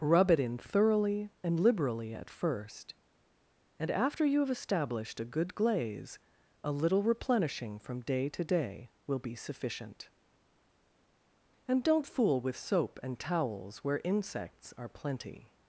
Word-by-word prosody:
Rub 170 +5 +7
it 165 - +7
in 120 -3 -1
thoroughly 210 - +3
and 170 -1 +1
liberally 135 - +3
at 110 - -10
first, 125 -11 -4 0.8
and 160 - -2
after 280 +7 +2
you 290 0 +4
have 285 -2 +2
established 145 - -2
a 115 - -3
good 160 +9 -2
glaze, 195 - -1 0.5
a 150 - -1
little 165 +7 +3
replenishing 205 - +1
from 125 +4 -8
day 130 +2 0
to 150 +4 -4
day 140 - -1 0.2
will 135 -2 -1
be 120 -2 -7
sufficient. - - -7 1.6
And 255 0 +3
don't 315 -2 +4
fool 200 - +3
with 130 0 -3
soap 180 -7 0
and 130 -2 -6
towels 115 - -3
where 145 0 0
insects 200 +3 -3
are 120 -1 -8
plenty. 140 -1 -8
160 Hz, 140 wpm, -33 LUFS, 125-205 Hz, 1.6 s, Rub